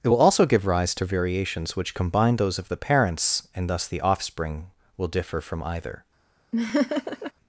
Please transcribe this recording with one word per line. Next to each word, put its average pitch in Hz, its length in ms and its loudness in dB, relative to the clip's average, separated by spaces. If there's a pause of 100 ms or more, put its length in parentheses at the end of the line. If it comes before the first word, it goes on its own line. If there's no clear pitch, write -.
It 123 60 2
will 120 140 4
also 185 240 6
give 104 220 2
rise 90 280 2
to 95 100 -2
variations 90 720 -2
which 92 200 -4
combine 107 420 2
those 98 200 0
of 92 120 -8
the - 80 -2
parents - 800 0
and 90 140 -2
thus 90 180 -2
the 85 120 -6
offspring 80 680 -2 (300)
will 90 120 -4
differ 85 320 -4
from - 220 -8
either. 82 420 -8 (1400)